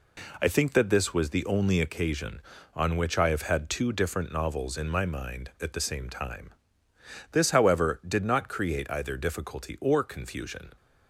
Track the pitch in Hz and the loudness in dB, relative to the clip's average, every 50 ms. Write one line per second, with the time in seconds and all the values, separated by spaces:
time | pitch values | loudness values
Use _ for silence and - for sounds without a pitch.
0 | _ _ _ - - - - - - 85 - - 147 143 - 131 117 98 101 101 | _ _ _ -16 -16 -16 -4 0 0 2 4 4 2 4 4 4 4 6 4 4
1 | 98 - - 87 80 73 - 92 - 101 101 101 98 98 95 87 80 78 - - | 4 2 2 0 0 2 0 -2 0 0 0 2 2 4 4 2 2 0 -2 -2
2 | 87 80 76 71 69 55 57 60 - - - - - _ _ 78 80 82 82 85 | -2 -2 -2 -4 -6 -8 -10 -12 -16 -18 -20 -20 -20 _ _ 0 0 0 2 2
3 | 85 82 - 95 85 82 78 76 - - 87 76 73 - - - 123 120 113 98 | 0 0 2 2 4 4 2 0 2 0 0 0 0 -4 -2 0 0 0 2 0
4 | 95 87 - 95 85 - 80 80 80 80 73 71 65 65 67 78 78 78 80 92 | 0 0 0 -4 -4 -2 -2 -2 -2 0 -2 -2 -4 -4 -4 -4 -4 -2 0 0
5 | 98 90 76 67 65 60 62 64 64 - _ _ - - - - - - 76 69 | 0 0 -2 -4 -6 -8 -8 -10 -12 -14 _ _ -8 -6 -4 -4 -4 -4 -4 -6
6 | 65 62 - - 69 62 57 50 - - - _ _ _ _ _ _ _ _ _ | -8 -8 -8 -8 -8 -8 -8 -10 -14 -18 -20 _ _ _ _ _ _ _ _ _
7 | - - - - - _ - 156 165 - - 131 113 98 87 82 85 80 73 - | -20 -18 -18 -18 -18 _ 2 2 2 6 6 6 8 8 6 6 4 0 0 -4
8 | - 92 104 104 95 110 120 139 - - - - 101 85 76 69 67 - - 73 | -4 -2 -2 0 2 2 0 0 -2 -4 -4 -4 -2 -2 -2 -2 -4 -4 -6 -4
9 | 69 67 67 67 69 85 - - - - - 73 - - - - - 135 147 151 | -4 -4 -6 -2 -4 -4 -4 -4 -10 -10 -10 -12 -12 -12 -12 -4 0 2 2 2
10 | 127 - - - - - - 64 57 - - - - - - _ _ _ _ _ | 0 -4 -10 -12 -12 -8 -8 -10 -8 -8 -12 -14 -14 -18 -20 _ _ _ _ _
11 | _ | _